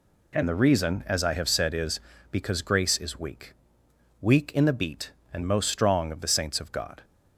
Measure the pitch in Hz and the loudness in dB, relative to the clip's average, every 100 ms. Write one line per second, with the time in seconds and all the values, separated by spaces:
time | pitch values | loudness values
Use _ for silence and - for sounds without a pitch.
0 | _ _ _ - 87 85 135 120 85 98 | _ _ _ -2 -2 4 4 4 2 -2
1 | - 95 87 80 82 - 82 82 80 - | -2 -2 0 -2 -2 0 0 0 -4 -6
2 | - - - 98 - 87 - 98 90 - | -12 -20 -6 -6 -2 -4 2 2 2 -2
3 | - - 78 - - _ _ _ _ _ | -4 -10 -12 -12 -20 _ _ _ _ _
4 | _ _ 101 143 151 143 151 123 85 67 | _ _ 4 4 4 2 2 2 -4 -6
5 | - _ _ 87 87 104 - - 104 92 | -16 _ _ -8 0 0 0 2 4 4
6 | 80 80 82 - 78 - 73 69 - - | 0 -6 -2 -2 -2 -6 -6 -8 -8 -14
7 | - _ _ | -20 _ _